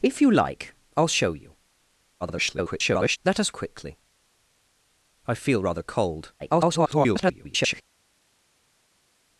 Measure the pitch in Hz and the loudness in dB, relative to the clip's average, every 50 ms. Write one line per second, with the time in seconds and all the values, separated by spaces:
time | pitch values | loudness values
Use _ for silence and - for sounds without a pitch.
0 | - 254 - - 294 269 208 139 82 69 69 _ - - - _ _ _ _ - | 2 0 2 4 4 6 6 6 4 0 -4 _ -14 -18 -18 _ _ _ _ 0
1 | 160 - - - - 92 80 69 - - - _ _ _ _ _ _ _ _ _ | 2 2 2 0 0 0 -2 -4 -12 -20 -20 _ _ _ _ _ _ _ _ _
2 | _ _ _ _ 90 85 80 85 - - - - 90 82 - - - - 107 92 | _ _ _ _ -10 -8 -4 -4 -4 -4 -2 -4 -4 -4 -4 -4 -2 0 0 2
3 | 95 - - - _ 185 196 - 202 - - - - - _ - - 71 67 _ | 2 0 -2 0 _ 0 0 0 -2 -4 -4 -8 -10 -10 _ -14 -16 -16 -16 _
4 | _ _ _ _ _ _ _ _ _ _ _ _ _ _ _ _ _ _ _ _ | _ _ _ _ _ _ _ _ _ _ _ _ _ _ _ _ _ _ _ _
5 | _ _ _ _ _ - 117 - - 139 131 104 92 92 85 85 - - - - | _ _ _ _ _ -6 -6 -2 0 0 0 2 0 0 -2 -4 -8 -6 -2 -2
6 | 104 87 78 80 76 - _ _ 76 - 156 170 165 175 - 165 160 - 147 151 | -2 -2 -2 -8 -12 -16 _ _ -4 0 2 2 2 2 2 2 0 2 2 2
7 | 139 123 98 - - 185 - - - 73 - - 87 - - - _ _ _ _ | 2 2 2 2 0 -2 -2 -2 -16 -6 -4 -2 -2 -2 -4 -8 _ _ _ _
8 | _ _ _ _ _ _ _ _ _ _ _ _ _ _ _ _ _ _ _ _ | _ _ _ _ _ _ _ _ _ _ _ _ _ _ _ _ _ _ _ _
9 | _ _ _ _ _ _ _ | _ _ _ _ _ _ _